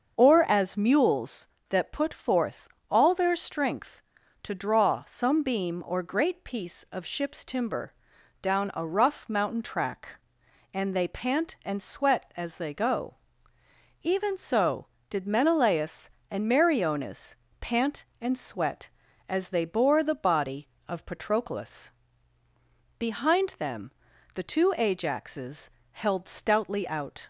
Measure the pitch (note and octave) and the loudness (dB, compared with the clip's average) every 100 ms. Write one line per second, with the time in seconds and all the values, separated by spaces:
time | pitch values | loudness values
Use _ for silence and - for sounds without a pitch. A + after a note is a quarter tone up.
0 | _ - B3+ E4 - G3+ F#3+ G#3 G#3+ D4 | _ 6 8 8 6 2 2 2 4 6
1 | A3+ C#3 A#2 - - _ _ F#3+ - - | 6 4 -2 -10 -16 _ _ 0 0 -2
2 | D#4 - - F#3 A#2+ - - _ _ G#3 | -2 -2 0 2 2 -4 -20 _ _ 4
3 | D4+ F#4 F4 F4 - - C4+ C3 - - | 4 4 0 0 -4 -2 -2 -2 -10 -20
4 | _ _ _ _ - F#3+ G3+ A3 G3 B2 | _ _ _ _ -10 -6 0 4 4 2
5 | - - B3 D#4 C4 A#3 F3 E3+ - F3+ | -4 -2 0 2 2 0 -2 -4 -4 -4
6 | F3 F#3+ E4+ F4 - A#3+ F3 - - F3+ | -2 0 0 -2 -8 -8 -6 -12 -10 -10
7 | E3+ - C#4 - - C4 A#3 C#3 - _ | -8 -4 -4 -6 -6 -4 -4 -4 -8 _
8 | _ _ _ _ F#3 G3 G3+ - E3 F#3 | _ _ _ _ -2 0 -2 -4 -2 2
9 | C4 - - G#3 G#3 A3+ A3 F#3 C3 A#2+ | 2 2 -4 -2 0 -2 -4 -2 -2 -4
10 | - - _ _ _ _ _ F#3+ G3 F#3 | -16 -20 _ _ _ _ _ -4 -2 0
11 | F3+ - B3+ C#4+ E4 - - G3+ - - | -2 -4 -2 -2 -2 -8 -6 -6 -6 -2
12 | C#4 A#3+ _ - E3+ - D#3+ D3 A3 E3+ | 2 2 _ -8 -8 -6 -8 -2 0 0
13 | - _ _ _ _ _ _ _ _ _ | -4 _ _ _ _ _ _ _ _ _
14 | E4+ F#4+ G4+ F#4+ - A#3 E3+ C3 - _ | -2 0 0 -4 0 2 2 0 -8 _
15 | _ G3 F#3+ G#3+ D4+ E4 A#3 E3 D#3 - | _ -6 -2 2 4 4 4 2 -2 -8
16 | - _ _ G3 G#3+ C4 E4+ C#4 E3 D3 | -18 _ _ -4 2 4 4 4 0 -2
17 | A#2+ - - - _ _ - A#3 C4+ - | -4 -10 -16 -20 _ _ -2 0 0 -2
18 | - _ B3 B3+ - - D3+ - - _ | -20 _ -4 -4 -6 -2 -2 -2 -16 _
19 | _ _ - F#3+ F3+ F3+ E3 A3 C4 D4+ | _ _ -4 -4 0 -2 0 2 4 4
20 | D4+ C#4+ F#3 D#3+ C3+ C#3 - _ - E3 | 2 0 2 2 0 -6 -12 _ -10 -10
21 | - E3+ - G#3+ A#3 A#2 G#2+ - - _ | -8 -10 -2 -2 -2 -8 -8 -14 -18 _
22 | _ _ _ _ _ _ _ _ _ _ | _ _ _ _ _ _ _ _ _ _
23 | A#3 G#3+ C4+ F4+ G4 - D3 A2+ A2+ _ | -6 -2 2 2 0 -4 -6 -6 -10 _
24 | _ _ _ - F3+ D#4 F4+ - A3 F#3 | _ _ _ -10 -4 2 2 2 0 0
25 | D#3+ B2+ - - B2+ D3 - _ _ - | -4 -6 -8 -10 -10 -12 -16 _ _ -4
26 | A3 F#3+ - - - G#3+ G3 G3+ F3+ D#3 | -2 -2 -4 -6 2 2 2 -4 -4 -6
27 | C#3+ - | -6 -10